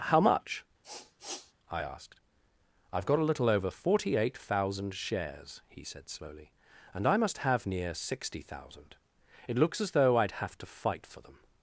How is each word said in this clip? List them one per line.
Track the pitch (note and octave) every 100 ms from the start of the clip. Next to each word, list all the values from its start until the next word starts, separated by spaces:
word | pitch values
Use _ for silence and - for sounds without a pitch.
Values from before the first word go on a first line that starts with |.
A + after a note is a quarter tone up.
"How | - D#3+
much?" | G3+ F#2 - - _ _ - - - _ - - - _ _
I | E2
asked. | D2 C2+ - - _ _ _ _ _ _ _
"I've | F2+ F#2+
got | D3+
a |
little | D#3 C#3+ A#2
over | G#2 F#2
forty | - F3 G3+ G3 B2
eight | A#2 -
thousand | - G2+ G2 G2 G2
shares," | F#2+ - G2 D#2 C#2 C#2+ - _
he | -
said | C#2 - -
slowly, | - D#2 D2+ D2+ _ _ - -
"and | F#2 A2+
I | G#3
must | G#3+ -
have | C#3 B2 G2+
near | F#2 F2
sixty | E2+ - C3+ - D#2+
thousand. | - C#2+ C#2 D2 - - _ _ _ - -
It | A#2
looks | E3 -
as | G3+
though | D3+ C3 A#2+
I'd | G2+ -
have | G2+ -
to | -
fight | - A2+ E2+ -
for | -
them." | - - _ _